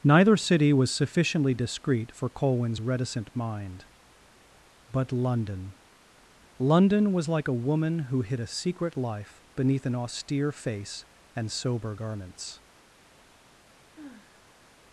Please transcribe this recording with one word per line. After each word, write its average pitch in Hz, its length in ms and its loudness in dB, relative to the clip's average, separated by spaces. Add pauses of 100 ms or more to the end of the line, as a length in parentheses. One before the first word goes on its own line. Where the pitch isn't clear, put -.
Neither 180 320 8
city 151 380 4
was 131 180 4
sufficiently 147 600 0
discreet 120 580 -2
for - 160 -6
Colwyn's 120 540 0
reticent 123 560 -4
mind. 104 500 -8 (1080)
But 131 180 -2
London! 110 600 -2 (840)
London 190 560 4
was 170 140 0
like 160 220 -2
a 120 140 -2
woman 160 380 0 (100)
who 131 100 0
hid 117 180 -4
a 113 80 -6
secret 175 500 -6
life 110 460 -8 (140)
beneath 135 280 2
an 123 120 -2
austere 139 560 -4
face - 520 -8 (300)
and 113 160 -4
sober 110 460 -4
garments. 101 680 -12 (2250)